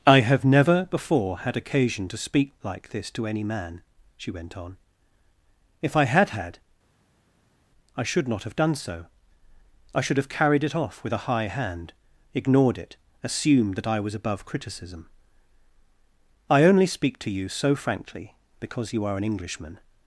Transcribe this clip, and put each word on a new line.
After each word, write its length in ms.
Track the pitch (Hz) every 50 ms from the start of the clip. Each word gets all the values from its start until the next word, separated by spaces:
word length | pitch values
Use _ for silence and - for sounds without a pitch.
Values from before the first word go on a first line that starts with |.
| _
"I 160 | 139 135 135
have 220 | 117 110 139 123 135
never 420 | 135 135 143 143 165 175 180 185
before 540 | - - 151 - - 170 131 98 92 90 -
had 140 | - 131 120
occasion 520 | 139 - - - 139 131 117 - - 95
to 100 | 90 -
speak 380 | 107 - - - 147 139 139 _ _ -
like 260 | 101 92 95 - -
this 220 | - 107 95 -
to 160 | _ - 113
any 160 | 107 107 107 107
man," 400 | 104 110 107 87 85 85 87 _ _ _ _ _ _ _
she 140 | _ - -
went 260 | 98 87 85 87 -
on. 200 | 98 87 87 95 _ _ _ _ _ _ _ _ _ _ _ _ _ _ _ _ _ _ _ _ _ -
"If 120 | 147 -
I 100 | 156 143
had 260 | 117 131 180 202 -
had, 260 | - 107 85 90 - _ _ _ _ _ _ _ _ _ _ _ _ _ _ _ _ _ _ _ _ _ _ _ _ _ _ _ _
I 60 | - 123
should 260 | - - 180 147 123
not 140 | 113 95 -
have 120 | 110 -
done 200 | - 156 160 156
so. 320 | 135 - - 87 82 85 _ _ _ _ _ _ _ _ - - - _ _ _ _ _ - -
I 80 | 139 131
should 140 | - 147
have 120 | 139 139 -
carried 340 | - - 160 147 147 143 151
it 120 | 147 143
off 280 | 165 143 104 - - -
with 100 | 120 117
a 120 | 104 -
high 220 | - 123 113 110
hand, 480 | 101 101 135 127 95 87 85 87 - _ _ _ _ _ _ _ _ _
ignored 420 | 139 - 135 131 139 135 123 98
it, 200 | 90 - _ - _ _ _ _ _ -
assumed 520 | 123 - - - 156 143 127 110 101 92
that 100 | 110 101
I 120 | 110 113 107
was 140 | 101 107 104
above 320 | 104 - 113 101 95 -
criticism. 640 | - - - - 104 - - 90 87 87 82 80 - - _ _ _ _ _ _ _ _ _ _ _ _ _ _ _ _ _ _ _ _ _ _ _ _ _ _ _
I 160 | 147 143 151
only 220 | 180 196 190 190
speak 300 | 175 - - - 135 - _
to 120 | - 113
you 180 | 98 95 95 95
so 260 | - - - 139 143
frankly 600 | 139 - - 104 90 - - - 90 90 - _ _ _ _ _ _
because 340 | 113 - - 127 113 - -
you 100 | 110 104
are 140 | 101 98
an 60 | 98 101
Englishman. 560 | 110 107 92 87 85 - - 80 78 85 - _ _ _ _ _